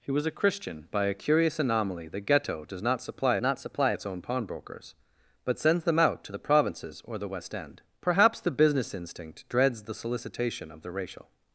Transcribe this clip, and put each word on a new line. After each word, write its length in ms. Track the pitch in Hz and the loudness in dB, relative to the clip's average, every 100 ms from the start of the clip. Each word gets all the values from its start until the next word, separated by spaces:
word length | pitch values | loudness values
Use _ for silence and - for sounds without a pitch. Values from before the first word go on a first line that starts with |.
He 80 | - | 0
was 140 | 139 | 0
a 60 | 151 | 0
Christian; 560 | 156 202 - - 78 78 | 2 0 0 -8 -10 -4
by 160 | 104 | 0
a 80 | 101 | 2
curious 460 | 98 - 160 165 - | 0 2 4 4 2
anomaly 480 | 131 113 101 87 82 | 2 2 0 -2 -6
the 140 | 95 | -6
Ghetto 440 | 101 143 - 80 | 2 2 2 -6
does 160 | 76 92 | -6 -2
not 200 | 113 127 | 0 -2
supply 360 | - - 131 104 | -4 0 2 2
not 180 | 117 - | 2 -2
supply 340 | - - 135 | -6 0 2
its 140 | 101 | 2
own 160 | 101 92 | -2 -6
pawnbrokers, 760 | - 127 104 80 - - - - _ _ _ _ | -4 -4 -2 -8 -8 -14 -14 -20 _ _ _ _
but 160 | - 120 | -4 2
sends 240 | 156 170 | 2 2
them 160 | 165 156 | 2 4
out 240 | 156 87 | 2 0
to 80 | - | -8
the 80 | 101 | -10
provinces 640 | - 151 117 82 80 - | 4 4 4 -4 -10 -12
or 140 | - 107 | -10 -6
the 100 | 95 | -4
West 260 | 92 - | -6 -6
End. 280 | 104 76 69 _ _ | -8 -8 -16 _ _
Perhaps 400 | - 170 220 - | 0 6 4 4
the 120 | 170 | -4
business 420 | 127 151 143 117 | 4 4 4 -2
instinct 540 | 92 87 - 80 - - | -6 -8 -10 -12 -14 -2
dreads 340 | 120 135 113 | 2 2 0
the 100 | 104 | -10
solicitation 800 | 107 117 120 110 - 120 - 80 | -6 -4 -4 -4 -4 -4 -4 -10
of 100 | 78 | -10
the 100 | 90 | -6
racial. 380 | 92 90 - - _ _ | -6 -6 -10 -18 _ _